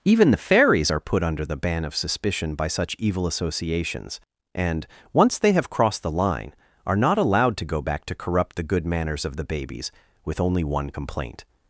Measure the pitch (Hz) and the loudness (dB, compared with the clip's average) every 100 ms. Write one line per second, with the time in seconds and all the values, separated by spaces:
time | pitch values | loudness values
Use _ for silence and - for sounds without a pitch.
0 | 190 226 180 104 - 202 277 107 76 78 | 4 6 6 4 4 4 6 4 2 0
1 | - 101 85 76 73 73 87 82 78 - | 0 0 0 -2 -4 -2 -2 -2 -4 -6
2 | 80 - 104 - 82 78 78 - 87 - | -6 -4 -4 -4 -4 -4 -4 -2 -4 -2
3 | 107 92 87 - 85 - 85 82 82 - | -2 0 -2 -2 -4 -4 -4 -2 -4 -8
4 | 50 - _ _ _ - 90 80 - - | -10 -14 _ _ _ -2 -2 -2 -6 -18
5 | - - 240 - 208 185 - - 113 - | -2 2 2 4 2 2 0 0 0 0
6 | 82 80 98 67 53 _ _ _ - 98 | -4 0 0 0 -6 _ _ _ -2 2
7 | 135 208 147 98 123 104 78 78 71 73 | 2 2 2 4 2 0 -4 -4 -2 -4
8 | - 90 - 87 87 - 80 92 82 85 | -6 -8 0 0 0 -4 -2 -2 0 -2
9 | 80 76 80 71 76 78 65 60 - _ | -2 -4 -6 -6 -6 -6 -6 -10 -12 _
10 | _ _ - 78 90 90 76 73 71 76 | _ _ -6 0 0 2 0 -2 -4 -8
11 | 69 - 62 - - _ | -8 -6 -8 -12 -20 _